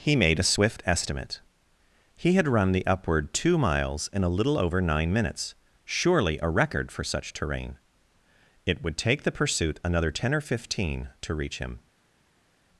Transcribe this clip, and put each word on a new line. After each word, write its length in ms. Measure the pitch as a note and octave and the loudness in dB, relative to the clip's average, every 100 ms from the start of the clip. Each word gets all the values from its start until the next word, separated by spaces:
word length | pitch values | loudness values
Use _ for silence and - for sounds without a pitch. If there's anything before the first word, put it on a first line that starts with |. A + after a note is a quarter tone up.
He 140 | - | 2
made 240 | C#3 E2 D#2+ | 4 4 4
a 140 | G2+ | 2
swift 300 | - G#2 - | 2 2 0
estimate. 560 | - E2+ - C#2 - - _ _ _ _ _ _ _ | -2 -2 -2 -6 -8 -14 _ _ _ _ _ _ _
He 200 | _ E3 | _ 2
had 120 | F#3+ D#3 | 4 4
run 240 | A2+ F#2+ | 4 4
the 160 | F#2 - | 2 2
upward 460 | F#2 - D#2+ D2+ | -2 2 0 0
two 240 | - E3 E3+ | -2 2 2
miles 520 | A2+ C#2+ C2+ D2 - | 2 2 0 -4 -4
in 100 | G2+ | 0
a 60 | F2+ | 0
little 280 | F2+ B2+ D3+ | 2 2 2
over 240 | F2+ F#2 | 2 2
nine 300 | F2+ D2+ E2 | 2 2 2
minutes, 440 | G#2+ G2 - - - _ _ | 0 0 -4 -12 -12 _ _
surely 560 | - - E3+ F3 F2+ D2+ | -8 0 2 4 2 0
a 80 | E2 | 0
record 400 | E2+ D3+ - C2 | 0 0 -2 -6
for 140 | - | -6
such 300 | - D2 - | -6 -6 -8
terrain. 420 | - D2+ C2+ B1+ C#2+ _ _ _ _ _ _ _ _ | -8 -6 -4 -6 -14 _ _ _ _ _ _ _ _
It 160 | - F2 | -2 -2
would 160 | E2 - | -2 -2
take 260 | A2 D3+ | 0 0
the 100 | - | -2
pursuit 480 | - D3 - D#2+ D2 | -2 -2 0 -2 -2
another 300 | F2 E2+ E2 | 0 2 0
ten 200 | - A#2 | -2 -2
or 60 | D3+ | -2
fifteen 680 | C#3+ - - - F2 C2+ B1+ _ | -2 -6 -4 -4 -4 -4 -8 _
to 120 | - | -6
reach 240 | D#2 C#2+ - | -4 -6 -6
him. 220 | B1 A#1 _ _ _ _ _ _ _ _ _ | -10 -10 _ _ _ _ _ _ _ _ _